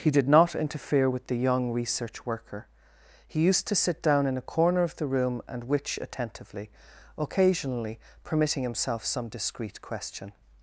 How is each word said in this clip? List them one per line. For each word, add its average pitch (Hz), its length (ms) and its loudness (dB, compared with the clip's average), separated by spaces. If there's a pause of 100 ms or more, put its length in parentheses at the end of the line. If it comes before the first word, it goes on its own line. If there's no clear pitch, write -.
He 165 80 2
did 143 180 4
not 156 280 6
interfere 143 560 0
with 127 180 -4
the 127 80 -2
young 127 380 0
research 120 520 -4
worker; 113 420 -6 (600)
he 156 140 -2
used 185 260 2
to 208 80 -2
sit - 260 0
down 143 260 4
in 131 100 0
a 127 40 -2
corner 175 420 2
of 165 120 -2
the 151 120 -4
room 127 420 0
and 120 160 -8
witch 143 360 -2
attentively, 107 720 -8 (460)
occasionally 135 840 0 (240)
permitting 151 400 0
himself 120 420 -2
some 120 220 -4
discreet - 540 -6
question. - 500 -10 (320)